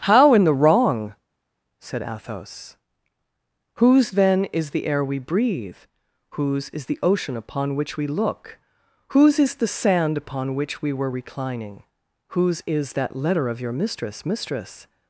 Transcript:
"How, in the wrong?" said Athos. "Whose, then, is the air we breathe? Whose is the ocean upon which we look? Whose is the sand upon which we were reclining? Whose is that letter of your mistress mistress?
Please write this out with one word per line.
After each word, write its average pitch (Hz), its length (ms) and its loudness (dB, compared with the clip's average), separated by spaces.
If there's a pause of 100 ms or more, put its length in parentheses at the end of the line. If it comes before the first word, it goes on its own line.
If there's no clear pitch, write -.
"How, 262 280 8
in 208 120 8
the 156 80 6
wrong?" 139 600 4 (680)
said - 220 -8
Athos. 110 720 -10 (1000)
"Whose, 254 360 4
then, 190 400 2
is 156 200 -4
the 160 140 -4
air 143 200 -2
we 139 120 -4
breathe? 147 600 -4 (540)
Whose 139 400 -4
is 147 160 -8
the - 140 -4
ocean 175 360 0
upon 139 400 -4
which 147 220 -4
we 147 100 -4
look? 160 500 -6 (520)
Whose 294 280 4
is 285 200 0
the 233 100 -2
sand 170 500 0
upon 135 380 -6
which 143 260 -6
we 147 100 -2
were 135 200 -4
reclining? 123 720 -8 (460)
Whose 175 360 -2
is 147 280 -2
that 131 240 -4
letter 147 320 -2
of 117 100 -6
your 123 140 -6
mistress 127 520 -6
mistress? - 640 -6 (240)